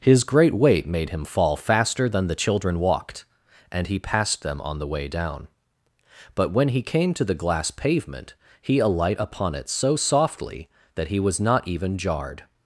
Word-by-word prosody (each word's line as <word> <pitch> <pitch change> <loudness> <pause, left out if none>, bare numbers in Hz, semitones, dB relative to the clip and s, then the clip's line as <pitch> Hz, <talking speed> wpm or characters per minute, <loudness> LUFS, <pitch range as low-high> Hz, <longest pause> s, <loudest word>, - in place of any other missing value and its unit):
His 130 -2 +7
great 155 +6 +5
weight 150 - +4
made 80 -3 -3
him 80 - -6
fall 75 - +1
faster 115 - +2
than 95 -4 -1
the 85 -2 -2
children 95 -3 0
walked, 90 +2 -1 0.5
and 90 0 -3
he 95 +1 -3
passed 110 +1 0
them 70 -1 -6
on 75 +1 -7
the 75 - -6
way 70 -1 -5
down; 80 -1 -6 0.9
but - - 0
when 140 +3 +3
he 130 0 0
came 170 +8 0
to 160 -4 -1
the - - -1
glass 85 -2 -1
pavement - - -3 0.3
he 135 +1 +1
alight 85 -8 +1
upon - - -4
it - - -10
so 135 +3 +1
softly 150 +1 0 0.3
that - - -4
he 100 -1 -1
was 95 -3 +1
not 115 0 +2
even 95 +2 -4
jarred. 75 -7 -5
95 Hz, 185 wpm, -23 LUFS, 80-125 Hz, 0.9 s, His